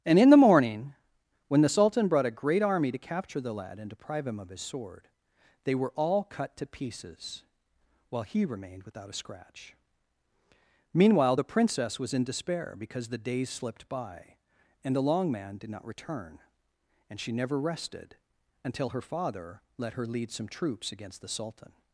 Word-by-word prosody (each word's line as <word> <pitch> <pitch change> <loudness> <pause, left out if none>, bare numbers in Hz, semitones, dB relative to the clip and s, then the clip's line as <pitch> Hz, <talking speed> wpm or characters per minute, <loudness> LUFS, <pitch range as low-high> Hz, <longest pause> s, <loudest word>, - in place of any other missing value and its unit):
And 165 +1 +6
in 255 +8 +11
the 295 - +14
morning, 140 - +7 0.5
when 145 +1 +6
the 150 - +6
Sultan 210 - +4
brought 145 -6 +3
a 120 - 0
great 145 - 0
army 190 -10 +2
to 130 - -6
capture 170 0 -7
the 120 -3 -6
lad 95 -2 -11
and 105 -1 -12
deprive 150 +7 -8
him 110 -4 -6
of 95 - -14
his 95 -1 -12
sword, - - -11 0.6
they 135 - 0
were 130 0 -2
all 175 +7 +1
cut 145 -8 -9
to 145 - -8
pieces, 115 - -11 0.7
while 120 -2 -5
he 210 - -1
remained 95 - -11
without 100 -1 -16
a 100 - -8
scratch. - - -14 1.2
Meanwhile 160 -8 +6
the 140 +2 +1
princess 225 -1 0
was 130 0 -6
in 130 -2 +1
despair 170 - -5
because 115 +3 -9
the 120 - -6
days 125 +3 -4
slipped 115 -3 -9
by, - - -10 0.5
and 135 0 -1
the 135 - +1
long 165 +3 +1
man 100 -3 -8
did 110 +2 -13
not 105 - -12
return, - - -11 0.7
and 105 -1 -11
she 120 - -6
never 130 +5 -2
rested 165 +2 -7 0.5
until - - -4
her - - -6
father - - -7 0.2
let 115 -1 -7
her 120 -2 -6
lead 115 -1 -6
some 110 -3 -7
troops - - -5
against - - -15
the - - -16
Sultan. - - -8
130 Hz, 180 wpm, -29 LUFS, 110-160 Hz, 1.2 s, the